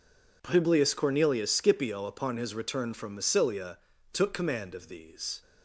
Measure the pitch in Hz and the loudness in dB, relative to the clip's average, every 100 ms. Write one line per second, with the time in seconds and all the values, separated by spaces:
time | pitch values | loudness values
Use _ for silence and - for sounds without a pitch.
0 | _ _ _ _ - 180 165 165 139 - | _ _ _ _ 2 4 6 4 4 2
1 | 143 139 156 123 104 - 208 196 127 101 | 0 2 2 2 0 2 4 2 0 -4
2 | 101 - 131 120 117 107 110 135 117 113 | -6 -4 -4 -4 -6 -6 -6 -4 -4 -6
3 | 110 101 - 202 143 101 90 85 _ _ | -10 -6 0 2 2 0 -8 -12 _ _
4 | _ - 202 - 175 120 95 87 - 87 | _ -2 -2 0 -2 -2 -6 -12 -14 -16
5 | 80 82 - - _ _ | -16 -12 -10 -10 _ _